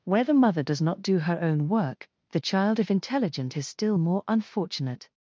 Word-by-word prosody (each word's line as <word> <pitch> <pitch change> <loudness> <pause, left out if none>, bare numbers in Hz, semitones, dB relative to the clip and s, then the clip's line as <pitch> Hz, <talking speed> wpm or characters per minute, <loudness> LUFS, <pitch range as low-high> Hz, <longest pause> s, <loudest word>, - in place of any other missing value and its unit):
Where 200 +6 +3
the 300 - +1
mother 225 - +5
does 150 +3 -2
not 180 +5 -1
do 190 -2 +2
her 170 +1 -1
own 155 -3 +1
work, 195 - -2 0.2
the 170 - 0
child, 200 +6 +1
if 220 - +1
intelligent, 190 - -1
is 140 -2 -4
still 215 +1 0
more 175 +4 +1
unfortunate. 190 - -3
185 Hz, 195 wpm, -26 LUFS, 155-215 Hz, 0.2 s, mother